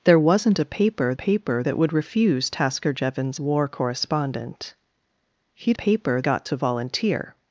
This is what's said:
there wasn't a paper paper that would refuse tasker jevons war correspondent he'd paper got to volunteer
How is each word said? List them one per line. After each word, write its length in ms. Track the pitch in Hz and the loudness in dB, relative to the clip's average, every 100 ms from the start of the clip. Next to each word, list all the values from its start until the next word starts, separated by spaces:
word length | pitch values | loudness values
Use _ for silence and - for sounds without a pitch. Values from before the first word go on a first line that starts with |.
there 160 | - 165 | 6 6
wasn't 380 | 156 202 220 196 | 6 4 2 2
a 80 | |
paper 480 | 147 - 208 - 127 | -2 0 0 0 -4
paper 500 | 131 - 208 - 120 | -2 -2 -2 0 -2
that 160 | 131 - | -2 0
would 160 | 160 | 0
refuse 580 | 156 151 220 220 127 131 | 0 -2 0 2 2 -2
tasker 440 | - 139 - 156 | -2 -2 -2 -4
jevons 440 | 135 131 131 131 135 | -2 -4 -2 -6 -4
war 300 | 143 147 143 | -2 0 -2
correspondent 1040 | - 127 123 - 151 139 123 117 - - _ _ _ _ _ _ _ _ | -2 -4 -2 -2 -2 -2 -6 -10 -12 -16 _ _ _ _ _ _ _ _
he'd 240 | _ - | _ -2
paper 480 | 233 - 220 - 127 | 0 0 0 0 0
got 240 | 135 135 - | 0 -2 -2
to 100 | 131 | -2
volunteer 800 | 131 120 127 - 220 151 - _ _ | -2 -2 -4 -2 -2 -2 -6 _ _